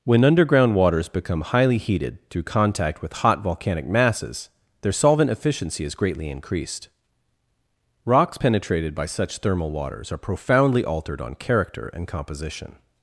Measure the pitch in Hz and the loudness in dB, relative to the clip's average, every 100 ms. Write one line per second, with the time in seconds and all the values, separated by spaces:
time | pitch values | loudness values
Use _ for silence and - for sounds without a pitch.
0 | - 117 135 165 156 139 123 98 90 82 | 4 6 6 6 6 6 4 6 4 2
1 | 85 92 - 82 73 120 131 117 - 90 | -2 -6 -2 -4 0 2 2 2 0 -2
2 | 64 - _ 90 - 110 104 101 78 - | -2 -8 _ -8 -2 0 0 0 -4 -4
3 | 80 - 117 82 98 85 - 82 65 110 | -10 0 0 2 -2 -4 -4 -4 -2 2
4 | 123 104 - - - _ _ _ 101 - | 2 0 -8 -12 -16 _ _ _ -4 4
5 | 147 151 143 107 151 139 82 - 73 - | 4 4 2 0 -2 -4 -6 -6 -8 -2
6 | 98 73 78 69 - 90 67 - - _ | -2 -2 -8 -10 -6 -6 -4 -12 -16 _
7 | _ _ _ _ _ _ _ _ _ _ | _ _ _ _ _ _ _ _ _ _
8 | - 127 175 - 131 107 - 85 80 76 | 2 4 2 0 2 2 0 -2 -2 -4
9 | 76 - 92 - 107 92 78 76 69 - | -6 -4 -4 -2 -2 0 -2 -4 -6 -8
10 | - 78 - 90 - 131 139 123 - 80 | -10 -8 -6 -6 2 4 4 2 0 -4
11 | 82 69 62 - - 117 87 - 57 - | -4 -8 -8 -8 0 0 0 -6 -10 -10
12 | 87 82 73 73 76 - - - _ _ | -8 -8 -8 -8 -8 -10 -16 -18 _ _